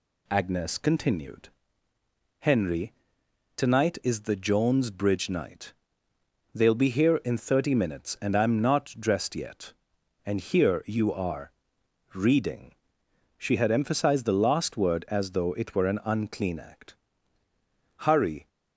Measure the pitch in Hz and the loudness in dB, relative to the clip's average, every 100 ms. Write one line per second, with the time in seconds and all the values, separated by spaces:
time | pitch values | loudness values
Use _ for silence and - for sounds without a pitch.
0 | _ _ _ 101 92 90 82 - - 160 | _ _ _ -2 0 -2 -4 -2 0 2
1 | 147 90 69 50 - _ _ _ _ _ | 0 -2 -4 -16 -20 _ _ _ _ _
2 | _ _ _ _ 151 123 95 85 101 _ | _ _ _ _ 2 2 2 -2 -4 _
3 | _ _ _ _ _ - 127 127 165 - | _ _ _ _ _ -2 2 4 2 -2
4 | 127 110 104 101 101 104 117 135 123 92 | -4 -4 -4 -4 0 2 2 0 -2 -2
5 | 101 92 - 90 69 - - _ _ _ | 0 0 -2 -6 -8 -16 -20 _ _ _
6 | _ _ _ _ _ 107 113 113 135 120 | _ _ _ _ _ 2 4 4 0 2
7 | 160 165 123 117 - 135 139 127 87 71 | 2 2 -2 -4 0 0 2 0 0 -4
8 | - - 101 101 113 110 117 143 139 117 | -12 -8 0 2 2 2 2 0 -2 -4
9 | 107 98 - - 64 - - _ _ _ | 0 0 -2 -8 -10 -14 -20 _ _ _
10 | _ _ - 101 - 180 120 87 - 113 | _ _ -6 -6 0 2 2 2 -4 -2
11 | 107 85 90 73 71 _ _ _ _ _ | 0 0 -4 -6 -12 _ _ _ _ _
12 | _ 92 104 139 90 62 64 _ _ _ | _ -2 2 2 0 -8 -18 _ _ _
13 | _ _ _ _ - 107 110 113 - 160 | _ _ _ _ -4 0 2 0 0 0
14 | 151 143 113 98 110 156 - - 92 85 | 0 0 2 2 2 2 -2 0 0 0
15 | - 104 95 92 87 85 107 101 92 104 | -2 -4 -2 -2 -2 -4 -4 0 0 0
16 | 110 110 107 - 98 82 73 - - _ | -2 -2 -4 -4 -4 -4 -12 -20 -20 _
17 | _ _ _ _ _ _ _ _ _ _ | _ _ _ _ _ _ _ _ _ _
18 | - 156 92 73 _ _ _ | 2 2 2 -4 _ _ _